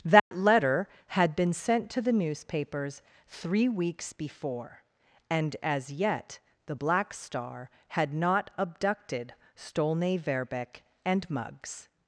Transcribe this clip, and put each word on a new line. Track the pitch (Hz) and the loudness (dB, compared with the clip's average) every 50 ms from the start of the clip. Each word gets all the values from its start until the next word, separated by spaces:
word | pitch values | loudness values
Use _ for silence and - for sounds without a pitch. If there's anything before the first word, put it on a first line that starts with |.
| - | 4
That | 165 180 208 - _ - | 8 8 8 8 _ -6
letter | 180 190 208 220 233 156 131 131 160 202 - - - _ | 2 4 6 6 6 6 4 2 2 -2 -4 -10 -20 _
had | - - 196 180 165 151 | -4 2 4 4 4 4
been | - 180 175 170 | 2 2 2 2
sent | - - - 226 233 - 208 | 0 0 2 2 2 0 -2
to | - 254 | -6 -2
the | 220 247 233 | 0 2 2
newspapers | 214 175 151 151 - - - - 156 143 - - 143 143 139 139 - _ _ - - _ | 2 2 0 -2 -6 -8 -6 -4 -4 -4 -4 -6 -6 -6 -6 -8 -12 _ _ -20 -20 _
three | _ - - - 165 185 214 240 254 | _ -18 -12 -6 0 2 2 2 2
weeks | 226 185 175 175 170 - - - - | 0 0 -2 -2 -4 -6 -12 -14 -10
before, | - 156 143 - - - 143 123 120 113 - - - _ _ _ _ _ _ _ _ _ _ | -10 -10 -10 -8 -8 -6 -6 -6 -6 -8 -12 -16 -20 _ _ _ _ _ _ _ _ _ _
and | 165 160 156 151 - - | 0 0 0 -2 -4 -4
as | - 156 147 139 127 139 | -2 -2 -2 -2 -4 -6
yet | 143 147 196 214 170 127 - - - - _ _ _ _ _ | -4 -2 -2 -2 -2 -4 -6 -12 -18 -20 _ _ _ _ _
the | - 151 | -10 -8
Black | 117 143 151 175 190 202 - - | -4 0 0 0 0 0 -4 -10
Star | - - - - 127 120 123 127 123 123 - _ _ _ _ | -16 -14 -8 -8 -8 -8 -8 -12 -14 -14 -16 _ _ _ _
had | - 170 156 143 143 | 0 0 0 0 0
not | 156 170 175 185 202 - - - | 0 2 2 2 2 0 -4 -4
abducted | - 196 175 160 - - 196 214 - _ - 139 120 120 123 - _ _ _ _ | -4 -4 -4 -2 -2 -2 -2 -2 -2 _ -8 -8 -8 -8 -10 -16 _ _ _ _
Stolne | - - - - 170 151 151 160 165 175 180 185 180 | -20 -20 -6 -2 0 0 2 2 2 2 0 0 0
Verbeck | 156 151 135 131 127 - 127 123 120 _ - - _ _ _ _ _ | 0 -2 -2 -2 -2 -4 -6 -6 -6 _ -12 -20 _ _ _ _ _
and | 185 185 196 180 - | 0 0 0 0 -2
Muggs. | 151 127 113 - 139 135 - - - - - _ _ _ _ | -4 -4 -4 -6 -10 -14 -16 -14 -14 -16 -18 _ _ _ _